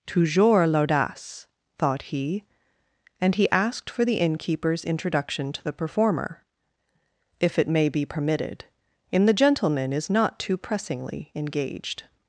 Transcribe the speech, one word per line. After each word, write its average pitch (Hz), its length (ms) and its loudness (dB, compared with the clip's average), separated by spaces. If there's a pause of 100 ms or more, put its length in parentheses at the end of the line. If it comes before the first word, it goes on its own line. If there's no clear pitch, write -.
"Toujours 180 600 4
l'audace!" 151 800 0 (300)
thought 135 260 0
he, 147 400 -6 (760)
and 185 160 2
he 196 160 2
asked 214 380 -2
for - 140 -2
the 233 140 0
innkeeper's 165 680 -2
introduction 156 680 -4
to - 120 -12
the 147 100 -4
performer. 170 680 -2 (960)
"If 170 200 2
it 151 80 2
may 156 220 2
be 143 160 -2
permitted, 151 600 -4 (460)
in 190 140 4
the 220 80 6
gentleman 160 580 2
is 147 180 -4
not 220 300 0
too 185 180 -2
pressingly 143 800 -8
engaged." 147 680 -6 (240)